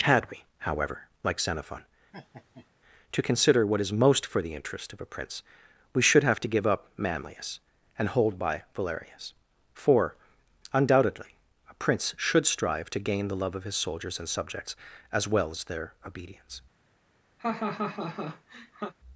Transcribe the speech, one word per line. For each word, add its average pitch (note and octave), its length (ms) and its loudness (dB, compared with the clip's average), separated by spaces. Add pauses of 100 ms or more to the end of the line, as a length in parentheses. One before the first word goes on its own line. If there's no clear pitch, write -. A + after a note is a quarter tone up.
Had B2 280 4
we, - 140 -18 (140)
however, D2 420 -4 (220)
like F2+ 160 0
Xenophon, D#2 440 -6 (1300)
to - 100 0
consider B2 460 6
what G2+ 140 2
is G2 120 0
most C3 320 6
for - 160 0
the E2 140 -6
interest - 380 -12
of - 80 -16
a - 60 -10
prince, - 360 -10 (500)
we B2+ 80 2
should C#3+ 220 8
have B2+ 180 2
to - 60 -4
give G#2+ 180 0
up G2+ 220 2 (100)
Manlius D#2 640 -6 (400)
and G#2 100 0
hold G#2+ 320 0
by E2 240 -4 (120)
Valerius; - 580 -8 (400)
for, A2 420 4 (580)
undoubtedly, C3+ 600 2 (340)
a - 60 -20
prince - 420 -2
should - 300 2
strive D#2+ 440 -2
to - 80 -4
gain G2+ 300 -2
the G2 80 -4
love F#2 180 -2
of F#2+ 100 -8
his G#2 120 -6
soldiers - 420 -6
and E2+ 100 -8
subjects, - 480 -6 (340)
as G#2+ 160 -2
well G2+ 240 2
as E2 140 -10
their E2+ 300 -8 (120)
obedience. F2 540 -16 (2500)